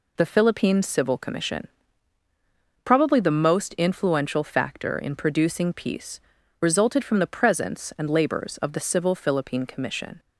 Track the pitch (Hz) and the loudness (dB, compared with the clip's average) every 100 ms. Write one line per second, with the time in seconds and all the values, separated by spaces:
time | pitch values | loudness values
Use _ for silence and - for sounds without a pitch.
0 | _ - 165 214 226 220 196 196 190 - | _ -2 2 4 4 4 2 2 0 -2
1 | 135 127 - - - 78 - _ _ _ | 0 -2 -4 -8 -6 -8 -10 _ _ _
2 | _ _ _ _ _ _ _ _ - 254 | _ _ _ _ _ _ _ _ 4 4
3 | 302 277 175 151 160 185 - - 175 - | 6 4 4 4 4 2 0 -2 -2 0
4 | 190 151 143 151 151 - 139 - - - | 0 0 0 -2 0 -2 -2 -6 -6 -4
5 | - 143 156 151 165 - 175 - - - | -6 -2 -2 0 0 0 -4 -4 -8 -10
6 | - - _ _ _ _ 170 165 226 285 | -12 -18 _ _ _ _ 0 2 2 0
7 | - 208 170 - 240 175 90 - - - | 0 0 0 2 2 2 -4 -8 -12 -8
8 | 151 156 151 - - - 151 147 - 180 | 0 0 0 -2 -6 -8 -6 -6 -2 -2
9 | 180 185 - 139 - 127 127 - 131 - | 0 0 0 -2 -2 -6 -6 -8 -8 -8
10 | - - _ | -10 -16 _